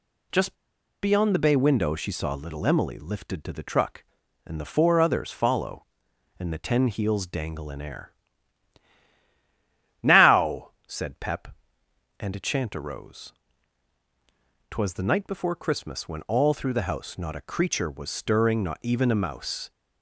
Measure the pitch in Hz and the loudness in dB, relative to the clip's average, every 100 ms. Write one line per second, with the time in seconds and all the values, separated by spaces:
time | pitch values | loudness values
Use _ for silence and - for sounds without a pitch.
0 | _ _ _ 180 190 _ _ _ _ _ | _ _ _ 0 0 _ _ _ _ _
1 | 202 202 214 180 151 143 139 127 80 78 | 2 4 4 4 4 6 6 4 2 0
2 | - - 71 71 80 78 107 170 82 53 | -4 -2 -2 -2 -6 -2 2 2 2 -4
3 | 76 101 - 87 - 80 - - - - | -6 -8 -4 -6 -6 -8 -2 -2 -2 -8
4 | _ _ _ _ - 80 - - 170 170 | _ _ _ _ -10 -8 -2 2 4 4
5 | 160 98 - - 117 123 58 - _ _ | 4 2 -4 0 0 2 -4 -10 _ _
6 | _ _ _ _ 90 80 - 123 127 107 | _ _ _ _ -4 -4 0 2 2 2
7 | 107 104 92 87 80 80 76 71 73 65 | 0 0 -2 -4 -6 -6 -8 -8 -8 -10
8 | - _ _ _ _ _ _ _ _ _ | -14 _ _ _ _ _ _ _ _ _
9 | _ _ _ _ _ _ _ _ _ _ | _ _ _ _ _ _ _ _ _ _
10 | 123 185 165 107 80 69 - _ _ - | 4 8 8 8 4 -4 -10 _ _ -6
11 | 80 69 - 85 - - _ _ _ _ | -6 -4 -6 -6 -8 -18 _ _ _ _
12 | _ _ 101 95 - 135 120 80 71 62 | _ _ -8 -6 -4 -4 -4 -6 -8 -10
13 | 52 - - _ _ _ _ _ _ _ | -12 -18 -20 _ _ _ _ _ _ _
14 | _ _ _ _ _ _ _ - 101 - | _ _ _ _ _ _ _ -2 -2 0
15 | 95 185 - 202 - 170 - - - 65 | 0 0 -2 -4 -4 -4 -4 -4 -6 -10
16 | - 78 - 117 147 147 135 117 90 78 | -8 -10 -2 2 2 2 -2 -2 -2 -4
17 | - - 85 76 - - 85 - 82 69 | -6 -6 -6 -6 -8 -2 -2 0 -4 -6
18 | 71 - - 110 113 113 92 78 117 120 | -10 -8 0 2 4 2 -2 -4 -2 2
19 | 127 107 87 64 - - - _ _ _ | 2 2 0 -4 -8 -10 -12 _ _ _